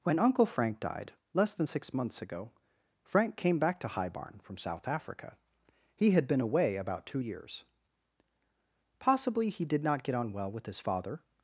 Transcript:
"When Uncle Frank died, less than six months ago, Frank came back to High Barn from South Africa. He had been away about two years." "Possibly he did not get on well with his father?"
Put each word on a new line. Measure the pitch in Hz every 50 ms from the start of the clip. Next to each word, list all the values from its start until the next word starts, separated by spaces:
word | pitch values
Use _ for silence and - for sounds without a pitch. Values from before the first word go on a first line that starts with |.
| _
"When | 175 156 165
Uncle | 208 254 262 - 226
Frank | - - - 117 113 107 -
died, | - - - - - - - _ _ _ -
less | 175 107 - -
than | - 160
six | 151 - 143 - - -
months | 131 127 110 - -
ago, | 107 95 - 87 104 120 _ _ _ _ _ _ _ _ _ _ _
Frank | _ - 190 226 214 -
came | - - 180 175 151
back | 156 165 180 -
to | -
High | - - 92 92 90
Barn | 87 - - - - - _
from | - 101
South | - - 90 85 85 -
Africa. | 127 143 156 - - - - - - - _ _ _ _ _ _ _ _ _ _ _ _
He | _ 208 220
had | 185 175 135
been | 131 151 131
away | 120 110 120 170 175 113 98
about | 95 95 101 92 87 -
two | - -
years." | 135 123 113 92 78 - - - - - _ _ _ _ _ _ _ _ _ _ _ _ _ _ _ _ _ _ _ _ _ _ _ _ _ _ _
"Possibly | - 262 269 262 - 254 214 226 226 214
he | - - 165
did | 147 151 147 147
not | 151 147 131 -
get | - 127
on | 123 120 110 98
well | 101 98 95
with | 104 113 -
his | - 95 -
father?" | - 110 95 92 92 98 131 170 _ _ _ _